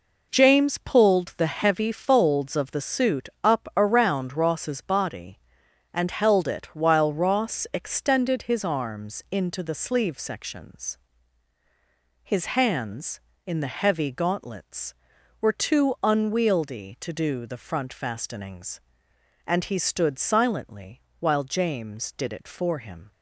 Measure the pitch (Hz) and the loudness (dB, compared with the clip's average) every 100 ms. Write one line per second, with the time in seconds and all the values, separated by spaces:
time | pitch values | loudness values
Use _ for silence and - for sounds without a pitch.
0 | _ _ _ - 262 277 285 - - 262 | _ _ _ 6 8 8 4 -2 2 6
1 | 208 185 180 - 160 - 208 185 220 - | 8 6 0 -2 -2 2 0 2 -4 -4
2 | - 262 165 143 135 156 135 147 - - | 4 6 6 2 0 -4 -2 -6 -6 0
3 | 247 143 - _ 214 226 - - 202 233 | 0 0 -6 _ 2 2 0 0 4 4
4 | 220 139 131 139 165 165 - 139 - 196 | 2 0 -4 0 0 0 -6 -10 -2 -2
5 | 185 92 90 98 _ _ _ _ _ 175 | 0 -6 -14 -18 _ _ _ _ _ -4
6 | 175 - 220 196 151 107 - 151 160 156 | -4 2 4 4 2 -6 -8 0 4 4
7 | 151 151 180 202 220 - - - - - | 4 2 0 0 -2 -8 -6 -8 -6 -4
8 | - 262 247 254 - 233 185 143 117 107 | 2 2 2 -2 0 -2 0 -2 -4 -6
9 | 107 - - 196 180 185 165 156 - 247 | -10 -14 -6 -2 -2 -4 -6 -6 -2 0
10 | 202 143 - 110 - 92 78 - - - | 0 -4 -10 -10 -10 -14 -16 -12 -14 -14
11 | _ _ _ _ _ _ _ _ _ _ | _ _ _ _ _ _ _ _ _ _
12 | _ _ _ 190 - 254 247 151 110 110 | _ _ _ -2 0 0 2 0 -4 -8
13 | - - _ _ - 165 135 - 202 165 | -10 -14 _ _ -6 -4 -4 0 0 2
14 | 143 123 170 196 - 107 - - - _ | -4 0 -2 -2 -8 -14 -14 -12 -12 _
15 | _ _ _ _ 220 - - 294 277 - | _ _ _ _ -2 0 2 4 2 2
16 | 214 214 214 226 226 185 147 120 95 113 | 2 2 2 2 2 2 0 -8 -10 -10
17 | - 160 160 131 117 123 - 156 131 - | -10 -2 -2 -2 -6 -10 -6 -6 -6 -6
18 | 127 113 - 110 98 92 - - _ _ | -6 -6 -8 -8 -10 -12 -12 -14 _ _
19 | _ _ _ _ - 175 - 190 - - | _ _ _ _ -2 0 0 -4 -2 0
20 | 160 135 - 220 247 175 - 104 95 117 | 0 0 0 2 2 -2 -8 -16 -16 -18
21 | _ _ 170 143 139 185 175 135 110 107 | _ _ 0 0 0 -2 -2 -2 -8 -10
22 | - - 123 101 - - 175 151 107 85 | -12 -6 -6 -6 -14 -6 -4 -4 -8 -16
23 | 98 _ | -18 _